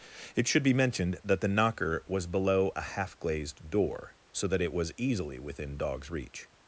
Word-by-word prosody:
It 120 - +2
should 155 - +5
be 135 -1 +6
mentioned 115 -9 +2
that 95 -1 +2
the - - +2
knocker 100 -5 +2
was 95 -2 -2
below 95 +1 +3
a - - -3
half - - -5
glazed 75 +1 -4
door, - - -1 0.2
so - - 0
that 95 - +1
it 85 - 0
was 85 -2 -1
easily 115 - -2
within 70 +2 -8
dog's 70 +1 -4
reach. 80 -5 -9
90 Hz, 190 wpm, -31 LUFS, 80-105 Hz, 0.2 s, be